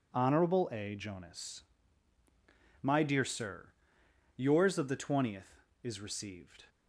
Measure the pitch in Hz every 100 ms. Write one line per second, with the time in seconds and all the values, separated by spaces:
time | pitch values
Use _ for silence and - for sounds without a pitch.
0 | _ 123 127 151 175 185 180 113 101 104
1 | 101 95 85 - - - _ _ _ _
2 | _ _ _ _ _ _ _ _ 135 147
3 | 151 139 123 - 107 90 - _ _ _
4 | _ _ _ - 131 156 190 180 135 135
5 | - 139 123 98 - - _ _ 123 101
6 | 101 - 104 87 67 - - _